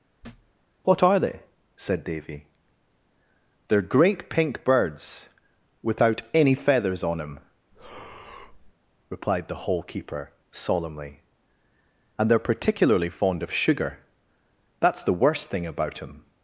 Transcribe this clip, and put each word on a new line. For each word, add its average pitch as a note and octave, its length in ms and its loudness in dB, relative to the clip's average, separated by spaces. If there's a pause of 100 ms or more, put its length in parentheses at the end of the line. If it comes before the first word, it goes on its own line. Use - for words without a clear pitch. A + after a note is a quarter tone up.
(840)
"What F#3 160 4
are F#3 160 4
they?" A2+ 220 -2 (360)
said F2 280 -2
Davy. D#2 420 -8 (1200)
"They're G2+ 300 2
great F3+ 340 4
pink D#3+ 340 -2
birds, G2+ 680 0 (520)
without A2+ 400 2 (100)
any D3 220 4
feathers G#2+ 480 0
on E2+ 180 -2
'em," D2 200 -10 (1700)
replied F2+ 400 -4
the - 160 -8
Hole F2+ 180 -2
keeper, - 520 -10 (160)
solemnly. D#2 720 -4 (960)
"And A2 120 2
they're A2+ 200 2
particularly A2 580 2
fond F2+ 340 -2
of E2 80 -8
sugar. F2+ 500 -2 (800)
That's F3 220 2
the F#2 140 2
worst C3+ 320 2
thing F2 160 -4
about D2+ 380 -6
'em." C#2+ 220 -16 (180)